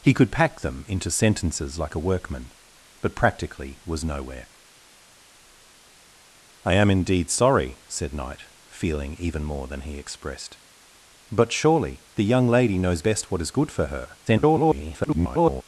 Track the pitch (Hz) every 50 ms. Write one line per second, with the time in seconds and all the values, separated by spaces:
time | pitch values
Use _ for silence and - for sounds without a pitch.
0 | - 143 127 - 135 104 - - 165 151 - - - 76 65 67 69 - 95 90
1 | - 85 - - 113 107 104 - - 82 - - 76 69 71 82 78 71 - 80
2 | 78 92 92 87 - - 73 64 62 65 - - - - _ - - - - -
3 | - - - - - 107 - - 87 78 - - 67 67 67 - - 85 82 80
4 | 85 80 73 71 65 65 64 60 60 - - - - - _ - _ - - _
5 | _ _ _ _ - - - - - - - - - - - - - - - -
6 | - - - - - - _ - - - - - - - 87 98 104 101 98 95
7 | 87 - 95 90 85 - - - 120 131 139 101 69 64 65 - - - - -
8 | 87 67 69 73 64 65 71 - - - - _ _ - - - - 87 78 73
9 | 69 69 78 80 87 85 80 78 73 76 73 69 65 67 71 69 69 78 73 71
10 | 71 - - - - 76 65 - - - - - - - - - - _ _ -
11 | - - - _ _ _ 113 104 117 117 - - - 156 160 160 104 69 65 -
12 | - - - - 104 101 123 127 123 120 117 123 123 110 98 90 92 90 90 80
13 | 80 110 104 - - - 95 87 80 - - 127 151 - - - 80 69 73 65
14 | 60 - - - - - 113 107 151 151 160 156 156 160 151 - 76 78 147 -
15 | - 151 147 - - - 127 156 170 156 135 131 -